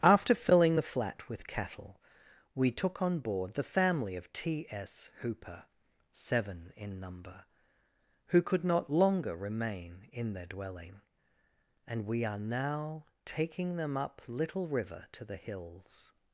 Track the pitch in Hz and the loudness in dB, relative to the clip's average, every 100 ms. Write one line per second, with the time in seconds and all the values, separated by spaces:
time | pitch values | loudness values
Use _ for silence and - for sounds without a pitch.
0 | 170 202 - 233 - 180 170 160 - 135 | 10 8 6 4 8 8 8 4 2 -2
1 | 107 - - 113 - - 95 - 92 - | -2 -6 -10 -10 -6 -6 -6 -10 -16 -18
2 | _ - - - _ 131 127 120 185 185 | _ -20 -20 -20 _ 2 2 2 -2 0
3 | 180 175 113 98 92 117 - 190 185 165 | 0 0 0 -2 0 -2 0 2 4 2
4 | 104 90 - - 175 156 - 104 95 - | 0 -4 -8 -4 -2 -4 -4 -8 -8 -12
5 | - - 120 110 - 90 - _ _ _ | -14 -6 -6 -6 -10 -16 -18 _ _ _
6 | _ - - 123 101 87 82 - 104 95 | _ -10 -2 0 -2 -10 -14 -12 -10 -8
7 | 92 90 92 92 - _ _ _ _ _ | -10 -12 -14 -16 -20 _ _ _ _ _
8 | _ _ _ 175 175 180 175 170 175 156 | _ _ _ 4 4 0 2 2 2 4
9 | 190 190 123 85 101 110 113 98 85 90 | 6 4 -2 -4 -4 -2 -2 -4 -8 -14
10 | - 120 117 95 87 95 98 90 85 101 | -12 -6 -4 -4 -8 -8 -8 -8 -12 -16
11 | _ _ _ _ _ _ _ _ - 117 | _ _ _ _ _ _ _ _ -6 -4
12 | 104 117 113 101 107 120 143 151 151 156 | -2 0 0 -2 -2 -2 -2 -2 -6 -8
13 | - _ - - 165 - 180 175 151 135 | -14 _ -8 -2 -2 0 -4 -2 -2 -2
14 | 139 - - 123 160 190 170 135 98 87 | -2 -6 -10 -4 -2 -2 0 -2 -2 -8
15 | - - 110 95 - 98 85 87 - - | -14 -14 -10 -8 -6 -8 -8 -14 -18 -20
16 | - _ _ | -20 _ _